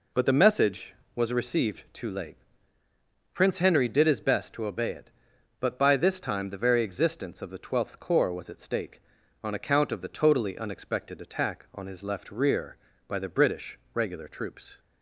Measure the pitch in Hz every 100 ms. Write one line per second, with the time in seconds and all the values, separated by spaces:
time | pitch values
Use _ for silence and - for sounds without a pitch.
0 | _ - 127 135 202 - 107 - - -
1 | _ - 117 123 - 165 113 98 - -
2 | 117 95 80 - _ _ _ _ _ _
3 | _ _ _ - 190 185 185 160 123 117
4 | 156 120 - 113 - - 107 92 117 80
5 | - _ _ _ _ _ 127 - 139 139
6 | 127 - - 98 98 95 120 120 107 92
7 | 156 - 90 - 87 90 - 127 110 -
8 | - 170 101 90 87 85 - 117 82 -
9 | _ _ _ _ 107 104 - 143 147 101
10 | 90 - 156 143 107 92 110 98 - 104
11 | - - 87 - 123 90 - - 95 92
12 | 101 98 - 104 143 104 73 - _ _
13 | _ 98 92 98 139 82 - - _ 117
14 | 110 85 76 - 104 - - - _ _